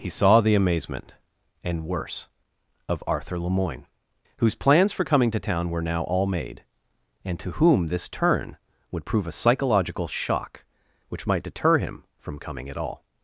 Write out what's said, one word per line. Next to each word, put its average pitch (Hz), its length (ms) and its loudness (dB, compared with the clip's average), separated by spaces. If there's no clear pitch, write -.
He 95 80 -6
saw 104 320 6
the 107 140 4
amazement, 87 600 0
and 85 220 -4
worse, - 420 -6
of 85 160 -2
Arthur 82 320 -4
Lemoyne, 87 480 -2
whose 113 180 2
plans 165 360 4
for 180 140 -2
coming 127 240 4
to 107 100 -2
town 87 300 -2
were 85 140 -2
now 82 220 -2
all 92 220 0
made 69 380 -4
and 90 160 -6
to 90 140 -8
whom 117 360 4
this 87 200 -4
turn 92 480 -2
would 82 140 -6
prove 98 240 -2
a 80 40 -6
psychological 113 760 0
shock - 560 -4
which - 160 -6
might 95 160 0
deter 160 380 0
him 53 260 -6
from - 240 -8
coming 67 300 -8
at 73 80 -8
all. 73 260 -6